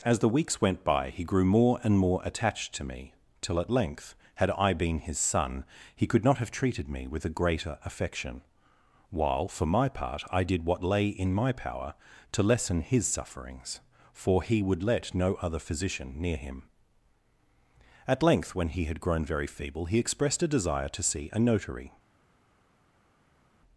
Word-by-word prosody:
As 120 -2 +4
the 115 - +5
weeks 150 +6 +1
went 95 -4 +2
by - - +1
he 90 - -7
grew 95 +2 +2
more 120 +6 +6
and 105 -3 +5
more 90 -1 +3
attached - - -2
to - - -5
me, 65 0 -11 0.3
till 85 - -1
at 85 - -3
length, 115 - -1 0.2
had - - +2
I 100 0 +3
been 80 -2 -1
his - - -5
son, 65 +1 +1 0.3
he - - 0
could - - +3
not 135 0 +5
have 120 -4 -3
treated 125 - -2
me 65 -2 -8
with - - -7
a 80 -1 -5
greater 85 -2 0
affection, - - -6 0.7
while - - 0
for - - -3
my - - +3
part - - -6
I 90 0 +2
did 90 -2 -1
what 90 +1 0
lay 100 +3 +3
in 95 -2 -2
my 125 +7 +2
power 125 - -7 0.4
to - - +1
lessen 100 -5 +3
his 125 +2 +2
sufferings, 65 -1 -4 0.3
for 95 -1 +2
he 110 -3 +1
would 95 -2 0
let 115 +3 0
no 90 +1 +1
other 85 -3 -4
physician 80 -4 -5
near 85 -2 -2
him. 65 -3 -12 1.4
At 130 +4 +2
length 165 - +4
when 85 -3 -1
he 90 +1 -3
had 80 0 -6
grown 85 -3 0
very 75 - -3
feeble 75 +4 -8
he 110 +7 +2
expressed 145 +5 +1
a 175 - +3
desire 80 - 0
to - - -7
see 75 +2 +1
a - - -5
notary. 105 - +1
90 Hz, 180 wpm, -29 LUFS, 80-110 Hz, 1.4 s, more